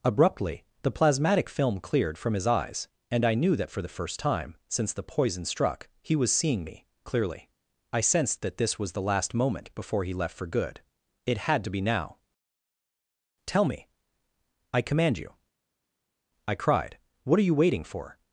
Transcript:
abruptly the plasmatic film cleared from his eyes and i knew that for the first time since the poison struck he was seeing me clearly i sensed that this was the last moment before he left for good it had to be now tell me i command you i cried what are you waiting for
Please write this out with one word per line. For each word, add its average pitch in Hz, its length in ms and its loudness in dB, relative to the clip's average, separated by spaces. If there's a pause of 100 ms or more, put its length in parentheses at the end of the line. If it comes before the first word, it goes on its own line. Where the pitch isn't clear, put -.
abruptly 113 600 2 (180)
the 135 100 0
plasmatic 151 560 2
film 120 320 0
cleared 90 380 0
from 113 160 0
his 95 140 0
eyes 110 400 0 (240)
and 120 120 2
i 113 120 4
knew 156 220 4
that 98 120 -2
for - 120 -4
the 87 140 -8
first - 260 -6
time 104 360 -2 (120)
since - 240 -2
the 98 100 -6
poison 92 420 -2
struck - 440 -2 (120)
he - 140 -2
was 131 180 2
seeing 127 300 0
me - 240 -12 (180)
clearly - 440 -4 (420)
i 117 120 -2
sensed - 400 0
that - 160 -6
this 113 200 0
was 98 140 -4
the 101 100 -4
last 98 320 -2
moment 120 400 -2
before 104 300 -4
he 92 80 -4
left 90 240 -4
for 92 100 -6
good 87 360 -4 (440)
it 117 220 -2
had 135 160 2
to 95 60 -4
be 95 100 -4
now 98 380 -2 (1300)
tell 196 180 2
me - 240 -2 (840)
i 123 100 2
command 147 360 2
you - 160 -12 (1120)
i 104 80 -2
cried 98 420 0 (280)
what 160 160 4
are 190 80 4
you 160 60 4
waiting 143 280 4
for - 360 -10 (140)